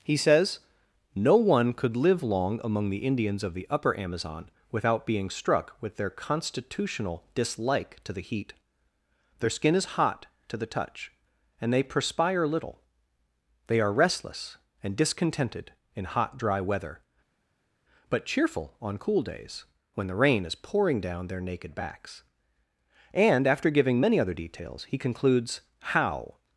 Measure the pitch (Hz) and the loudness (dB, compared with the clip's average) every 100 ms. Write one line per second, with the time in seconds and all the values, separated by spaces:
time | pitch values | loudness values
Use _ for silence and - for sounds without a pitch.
0 | - 147 156 151 190 - _ _ _ _ | 0 2 6 6 4 -4 _ _ _ _
1 | _ 98 113 214 208 131 120 120 127 117 | _ 0 4 6 6 4 4 0 -2 2
2 | 160 185 127 95 92 113 117 104 101 98 | 2 2 2 0 0 -2 -2 0 0 -2
3 | 131 135 107 101 101 90 90 147 139 - | 0 0 0 -2 -4 -6 -4 -2 0 -2
4 | 92 87 82 78 101 _ _ 113 117 113 | -6 -6 -8 -10 -14 _ _ 0 2 0
5 | - 107 95 - - 120 - - 110 - | 0 -2 -2 -4 0 0 0 -12 -12 -6
6 | 101 - - 151 - - - - 202 - | -6 -6 -4 -4 -2 -8 -8 -6 -6 -4
7 | 95 82 _ - 120 - 117 135 - - | -6 -6 _ -4 -4 -2 -2 -2 -4 -14
8 | - 95 - 107 - - _ _ _ _ | -12 -10 -6 -8 -8 -18 _ _ _ _
9 | _ _ _ _ 117 - 151 180 185 - | _ _ _ _ -2 2 2 2 0 0
10 | 135 - - _ - 110 113 - 80 - | 0 0 -16 _ -12 -8 -6 -6 -6 -10
11 | - _ _ _ _ _ 113 127 135 147 | -16 _ _ _ _ _ 0 0 0 -2
12 | - - 170 185 156 160 - - _ _ | -2 0 0 2 0 -2 -6 -16 _ _
13 | _ _ _ _ _ _ - 113 104 104 | _ _ _ _ _ _ 0 2 2 4
14 | 180 - - - - - _ _ 98 98 | 2 2 -8 -12 -16 -18 _ _ -6 0
15 | 156 - 165 151 127 90 - _ _ - | 0 2 -2 0 -4 -4 -14 _ _ -10
16 | 92 123 113 131 110 98 95 98 85 - | -2 0 0 -2 0 0 0 -2 -4 -14
17 | _ _ _ _ _ _ _ _ _ _ | _ _ _ _ _ _ _ _ _ _
18 | _ 123 - - 320 - 73 _ 107 101 | _ -4 -2 0 0 0 -8 _ -6 -4
19 | - 202 104 - - - - _ _ - | 0 0 0 -8 -12 -16 -18 _ _ -6
20 | 95 92 143 113 90 - - 202 190 123 | -4 2 4 4 0 -10 -4 0 2 0
21 | 90 87 90 92 92 90 85 82 90 - | -2 -6 -6 -6 -6 -8 -10 -8 -10 -10
22 | - - _ _ _ _ _ _ _ _ | -18 -20 _ _ _ _ _ _ _ _
23 | _ - 214 131 135 139 165 147 127 123 | _ 2 4 6 4 2 4 4 4 4
24 | 208 208 95 82 82 - 69 60 - 135 | 4 4 2 -2 -10 -10 -12 -12 -8 -4
25 | 127 117 135 127 117 - _ _ - 165 | -4 2 4 4 2 -10 _ _ -2 0
26 | 120 69 - _ _ | 0 -2 -10 _ _